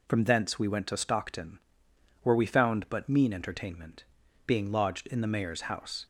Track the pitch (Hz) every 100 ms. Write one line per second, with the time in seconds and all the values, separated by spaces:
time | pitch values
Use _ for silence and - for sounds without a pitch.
0 | - 117 110 117 98 - 104 104 98 101
1 | - 113 - - 82 98 _ _ _ _
2 | _ _ 123 117 104 135 120 107 - 110
3 | - 143 131 92 92 87 101 85 80 -
4 | _ _ _ _ - 117 101 107 98 87
5 | - 123 110 107 90 82 - 98 - -